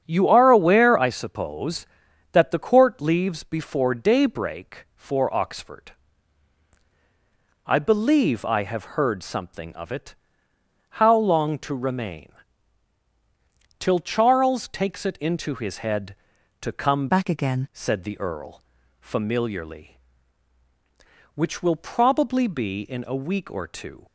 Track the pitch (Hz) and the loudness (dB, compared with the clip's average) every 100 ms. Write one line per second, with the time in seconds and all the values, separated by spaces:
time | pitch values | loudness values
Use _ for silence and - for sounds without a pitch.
0 | - 170 170 220 262 233 165 208 240 240 | -2 0 6 8 8 6 6 6 6 4
1 | 127 - 113 - 82 76 131 170 - _ | 2 -2 -10 -6 -8 -6 -6 -8 -14 _
2 | _ _ _ 180 160 165 - 254 254 - | _ _ _ 2 2 -2 4 4 4 2
3 | 151 170 185 165 - 160 - 143 127 120 | -2 0 -2 -6 -8 -8 -4 -2 0 0
4 | 196 254 277 151 90 80 - - - _ | 2 2 2 -2 -6 -8 -16 -20 -20 _
5 | - 135 131 107 92 - - 73 - _ | -6 -2 0 0 -4 -8 -16 -20 -20 _
6 | _ _ _ _ _ _ _ _ _ _ | _ _ _ _ _ _ _ _ _ _
7 | _ _ _ _ _ _ - 139 151 208 | _ _ _ _ _ _ -2 0 2 0
8 | 226 302 190 110 - 107 95 113 - - | 4 2 2 -2 -2 -2 -2 -8 -8 -4
9 | 135 98 - 113 92 - 82 80 87 131 | -2 -4 -6 -8 -8 -14 -14 -12 -12 -12
10 | - _ _ _ _ _ _ _ _ - | -12 _ _ _ _ _ _ _ _ 2
11 | 220 226 214 160 151 151 - 135 131 127 | 4 6 4 2 0 -4 -6 -4 -4 -4
12 | 107 80 - _ _ _ _ _ _ _ | -6 -10 -16 _ _ _ _ _ _ _
13 | _ _ _ _ _ _ _ _ - 180 | _ _ _ _ _ _ _ _ -2 -2
14 | - - 233 262 262 254 - - 196 - | -2 2 4 4 2 0 -8 -4 -4 -4
15 | 196 - 156 170 - 131 104 - 113 107 | -8 -4 -4 -4 -6 -6 -6 -6 -4 -4
16 | 98 - _ _ _ _ 120 - 143 143 | -6 -18 _ _ _ _ -10 -2 0 0
17 | 135 190 185 160 135 127 131 - - 104 | 0 0 0 -4 -2 -2 -6 -6 -4 -4
18 | 104 104 98 78 65 - _ _ _ _ | -4 -6 -6 -6 -12 -18 _ _ _ _
19 | - 120 104 120 117 95 80 78 - _ | -6 -4 -2 -2 -2 -6 -10 -16 -20 _
20 | _ _ _ _ _ _ _ _ _ _ | _ _ _ _ _ _ _ _ _ _
21 | _ _ _ - 160 - 175 160 - - | _ _ _ -4 -4 0 -2 -2 -4 2
22 | 240 269 294 254 240 143 104 98 - 127 | 4 4 0 0 -2 -2 -4 -4 -6 -10
23 | 123 135 139 196 - 98 85 - - 58 | -6 -8 -4 -6 -6 -10 -10 -12 -14 -16
24 | - | -20